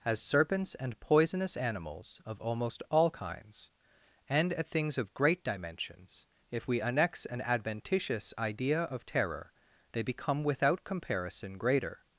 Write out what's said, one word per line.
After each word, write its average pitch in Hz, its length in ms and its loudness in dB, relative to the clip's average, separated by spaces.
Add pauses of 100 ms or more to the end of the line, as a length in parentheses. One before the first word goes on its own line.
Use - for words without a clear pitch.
As 113 180 2
serpents 185 540 2
and 127 240 -6
poisonous 165 560 4
animals 90 680 -4
of 110 160 -10
almost 117 480 -2
all 160 220 6
kinds. 98 600 -8 (580)
And 165 260 2
at 160 140 -2
things 151 300 -2
of 113 160 -4
great 156 300 2
dimensions, 92 840 -8 (260)
if 120 160 -4
we 120 140 2
annex 135 440 0
an 120 160 -6
adventitious 113 960 -2
idea 127 460 0
of 131 220 -6
terror, 92 460 -2 (400)
they 117 100 -2
become 139 420 -2
without 147 400 2
comparison 95 760 -4
greater. 101 420 0 (180)